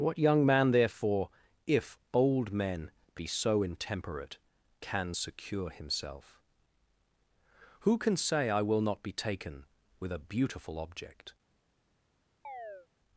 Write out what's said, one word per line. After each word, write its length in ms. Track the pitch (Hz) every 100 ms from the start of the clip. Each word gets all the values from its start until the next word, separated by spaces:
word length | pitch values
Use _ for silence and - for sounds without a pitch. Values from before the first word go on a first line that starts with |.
What 180 | 147 160
young 280 | 151 151 139
man, 260 | 135 135
therefore, 560 | 123 113 - 107 101 90 _ _ _ -
if 300 | 139 - - _
old 400 | 123 135 135 107
men 380 | 101 98 87 78 _ _ -
be 120 | 80
so 340 | - 117 107
intemperate, 760 | 95 82 - 98 - 73 67 - _ _ _ _
can 340 | - 98 90
secure 600 | 85 - - - 101 87
himself? 680 | - 76 - 71 69 - _ _ _ _ _ _ _ _ _ _ _ _ _ - _
Who 180 | 202 226
can 180 | 226
say 360 | 190 - 156 123
I 100 | 104
will 220 | 104 110
not 180 | 107 98
be 100 | 104
taken 540 | - 113 98 - 69 69 _ _ _
with 140 | 92
a 60 | 87
beautiful 600 | 71 104 135 87 - 80
object? 540 | 82 - - - - _ _ _ _ _ _ _ _ _ _ _ - 254 220 196 - _ _